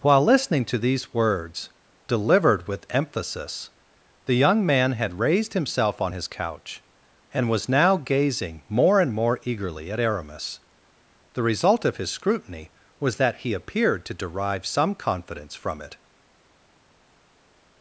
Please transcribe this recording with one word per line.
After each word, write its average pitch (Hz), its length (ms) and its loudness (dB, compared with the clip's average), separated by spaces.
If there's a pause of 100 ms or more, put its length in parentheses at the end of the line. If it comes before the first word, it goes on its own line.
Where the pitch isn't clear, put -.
While 143 220 6
listening 165 420 4
to 120 140 -2
these 127 340 -2
words, 98 560 0 (380)
delivered 113 600 4
with 98 220 -6
emphasis, - 800 -4 (560)
the 131 80 2
young 175 320 4
man 131 280 4
had 104 260 -4
raised 170 340 0
himself 127 480 0
on 92 120 -2
his 90 140 -8
couch, - 560 -10 (520)
and 123 160 0
was 113 180 0
now 165 300 4
gazing 131 720 -2
more 165 320 4
and 139 100 0
more 117 320 0
eagerly 92 480 -6
at 113 80 -6
Aramis. 85 600 -4 (760)
The 127 80 -4
result 139 420 2
of 120 140 0
his 95 120 -6
scrutiny 95 600 -6 (280)
was 131 200 -2
that 123 220 0
he 120 120 -4
appeared 113 540 -2
to 107 80 -10
derive 95 520 -6
some 175 300 -2
confidence 82 580 -6
from 80 280 -8
it. 73 160 -16 (1800)